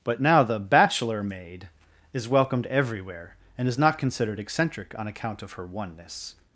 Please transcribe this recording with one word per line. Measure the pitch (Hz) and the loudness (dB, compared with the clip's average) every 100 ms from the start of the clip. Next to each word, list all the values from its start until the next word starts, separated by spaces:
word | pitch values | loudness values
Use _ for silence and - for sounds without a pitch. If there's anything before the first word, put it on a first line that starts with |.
But | - 117 | -2 0
now, | 143 165 | 6 6
the | 117 110 | 6 0
"bachelor | 98 143 196 - 117 110 | 4 6 6 2 -2 -2
maid" | 101 95 87 92 95 _ _ _ _ | -4 -6 -12 -14 -16 _ _ _ _
is | 135 113 | -8 2
welcomed | 135 131 127 113 | 4 4 0 0
everywhere, | 131 127 107 95 85 85 - _ - | 0 0 -4 -10 -14 -16 -20 _ -4
and | 127 | -2
is | 120 | 4
not | 156 156 | 2 4
considered | 135 - 110 104 | -2 0 -2 -2
eccentric | 104 - 165 110 95 - | -6 -2 -2 -4 -12 -10
on | 107 | -10
account | 104 117 104 | -6 -8 -8
of | 98 | -12
her | - | -12
oneness. | 90 95 95 82 85 - - - _ | -10 -8 -10 -12 -16 -14 -14 -18 _